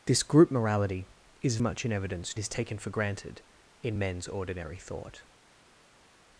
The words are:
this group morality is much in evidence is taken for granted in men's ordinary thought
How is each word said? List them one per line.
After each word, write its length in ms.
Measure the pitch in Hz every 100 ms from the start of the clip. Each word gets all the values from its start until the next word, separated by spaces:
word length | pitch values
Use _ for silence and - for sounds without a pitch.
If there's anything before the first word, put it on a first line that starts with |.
this 180 | - 127
group 260 | - 147 170
morality 560 | 131 110 104 101 92 95 - - -
is 140 | 143 110
much 240 | 117 -
in 100 | 117
evidence 420 | 104 95 90 90 110
is 80 | 98
taken 300 | - 113 107
for 140 | 107
granted 500 | 104 104 95 - - - - - -
in 180 | 127 104
men's 300 | 98 90 -
ordinary 500 | 98 92 90 80 92
thought 460 | - - - - - - - - - - - - - - -